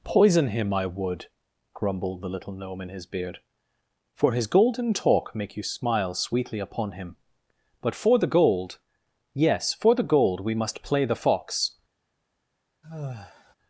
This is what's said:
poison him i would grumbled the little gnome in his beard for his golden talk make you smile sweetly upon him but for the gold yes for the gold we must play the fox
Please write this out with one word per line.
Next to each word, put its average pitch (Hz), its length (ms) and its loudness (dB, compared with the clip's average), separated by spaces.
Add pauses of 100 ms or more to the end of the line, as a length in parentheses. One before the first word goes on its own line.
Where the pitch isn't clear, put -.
poison 170 440 6
him 101 260 -2
i 95 140 0
would 92 400 -6 (460)
grumbled 92 480 -2
the 95 80 -6
little 95 240 -8
gnome 95 280 -10
in 92 80 -10
his 92 160 -12
beard 90 340 -6 (760)
for 131 180 2
his 117 140 -2
golden 233 460 2
talk - 420 0
make 104 220 -8
you 107 60 -8
smile 107 520 -2
sweetly 120 460 -4
upon 101 320 -6
him 90 240 -12 (640)
but 117 140 -2
for 240 240 4
the 185 80 2
gold 110 520 2 (540)
yes 131 400 0
for 226 220 4
the 233 80 0
gold 104 380 4
we 110 140 -2
must 113 280 -4
play 139 220 0
the 117 100 0
fox - 640 -2 (1900)